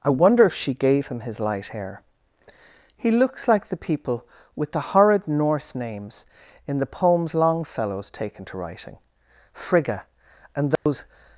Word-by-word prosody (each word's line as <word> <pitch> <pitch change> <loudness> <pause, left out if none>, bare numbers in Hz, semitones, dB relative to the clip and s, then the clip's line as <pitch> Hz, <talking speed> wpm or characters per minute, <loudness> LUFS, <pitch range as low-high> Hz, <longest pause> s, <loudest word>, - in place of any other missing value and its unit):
I 140 - +1
wonder 195 - +7
if 180 - +1
she 135 - +2
gave 135 +2 +2
him 120 -4 -8
his 115 -1 -9
light 105 -2 -3
hair. 100 -2 -9 0.9
He 230 - 0
looks 255 +2 +2
like 215 -3 +4
the 190 -3 -6
people 135 -8 -4 0.3
with 150 0 -4
the 160 - -2
horrid 200 +4 +5
Norse 150 -2 0
names 110 -5 -7 0.4
in 140 -1 -3
the 135 - -1
poems 170 -2 +1
Longfellow's 155 -12 -1
taken 105 -3 -8
to - - -11
writing, 90 -3 -10 0.5
Frigga, - - 0 0.5
and 140 0 -1
those." 150 -3 0
145 Hz, 155 wpm, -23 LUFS, 115-170 Hz, 0.9 s, wonder